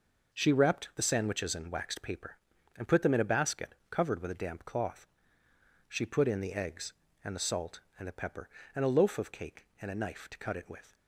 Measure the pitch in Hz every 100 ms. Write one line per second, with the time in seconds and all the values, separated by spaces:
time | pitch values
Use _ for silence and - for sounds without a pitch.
0 | _ _ _ - 151 139 139 - - -
1 | - 123 107 101 90 85 85 85 - -
2 | - 90 - - _ _ _ - 117 165
3 | 156 127 107 113 151 - - - _ -
4 | 170 92 90 90 92 82 - 120 104 -
5 | - _ _ _ _ _ _ _ _ -
6 | 117 - 135 101 95 98 90 80 - _
7 | _ _ 107 92 - 90 85 - _ -
8 | 95 - 90 - - - - 135 135 131
9 | 202 - 104 - 82 - _ _ 101 98
10 | 104 - - - - 90 - 82 - _